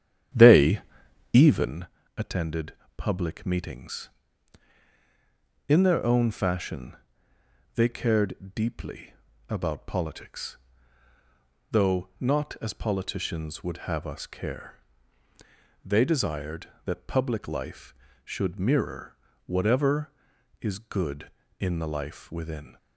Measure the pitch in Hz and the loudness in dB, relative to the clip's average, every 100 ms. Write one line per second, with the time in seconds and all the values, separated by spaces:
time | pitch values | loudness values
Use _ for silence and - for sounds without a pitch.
0 | _ _ _ 117 117 85 73 107 - - | _ _ _ 10 12 12 8 0 -6 -20
1 | - _ _ 123 156 98 62 76 90 _ | -20 _ _ 8 8 6 -2 -6 -12 _
2 | _ - - 92 82 80 76 - _ - | _ -8 -4 -2 -2 -4 -6 -14 _ -6
3 | - 92 85 - 92 90 78 64 62 - | -4 -2 -4 -4 -4 -4 -4 -12 -12 -14
4 | - _ _ _ _ _ _ _ _ _ | -14 _ _ _ _ _ _ _ _ _
5 | _ _ _ _ _ _ - 156 190 165 | _ _ _ _ _ _ 2 4 4 2
6 | 113 123 117 - 95 90 - 71 62 - | 2 2 2 0 -2 -2 -6 -10 -12 -18
7 | _ _ _ _ _ _ _ - 117 - | _ _ _ _ _ _ _ 0 0 0
8 | 120 110 101 - 98 - 113 - - - | 0 2 0 -4 -10 -4 -4 -4 -12 -12
9 | - - _ _ - 104 87 76 - 95 | -16 -20 _ _ -8 -4 -2 -4 -4 -4
10 | 80 - - - - - _ _ _ _ | -4 -8 -16 -14 -14 -16 _ _ _ _
11 | _ _ _ _ _ _ _ 110 95 92 | _ _ _ _ _ _ _ 2 2 0
12 | 87 _ 127 147 147 - 110 - 113 98 | -4 _ -2 -2 -2 -8 -10 -6 -4 -2
13 | - 90 - 82 78 - 90 80 - 78 | -4 -8 -6 -6 -8 -8 -8 -8 -6 -6
14 | 80 71 - - 80 67 - - _ _ | -6 -10 -14 -10 -8 -8 -14 -20 _ _
15 | _ _ _ _ - _ _ _ 98 101 | _ _ _ _ -20 _ _ _ 0 2
16 | 139 147 90 76 73 82 - - - 90 | 4 2 0 -4 -6 -10 -12 -12 -8 -8
17 | - 131 131 113 - 73 65 - - - | -2 -2 -2 -6 -4 -6 -8 -12 -20 -20
18 | - _ - - 95 95 98 143 76 67 | -20 _ -16 -6 -4 -2 0 0 -2 -10
19 | - _ _ _ - 90 101 131 139 147 | -14 _ _ _ -4 0 2 2 2 0
20 | 151 _ _ _ _ _ 107 98 - 98 | -6 _ _ _ _ _ -6 -6 -6 -4
21 | 78 71 - _ _ _ 92 85 80 76 | -2 -4 -12 _ _ _ -4 -2 -4 -4
22 | 71 - - 85 80 76 73 - _ | -6 -12 -10 -8 -6 -8 -10 -20 _